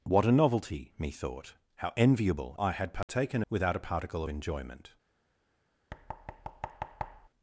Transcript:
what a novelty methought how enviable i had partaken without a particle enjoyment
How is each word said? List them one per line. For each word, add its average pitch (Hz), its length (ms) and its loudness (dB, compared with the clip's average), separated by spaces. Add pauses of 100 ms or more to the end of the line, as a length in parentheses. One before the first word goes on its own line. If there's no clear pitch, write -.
what 98 220 6
a 117 60 6
novelty 123 640 4
methought 71 560 -8 (220)
how - 200 -6
enviable 95 640 2
i 95 120 0
had 92 200 -6
partaken - 560 -2
without 90 260 0
a 92 100 -6
particle 80 420 -4
enjoyment 73 640 -8 (2500)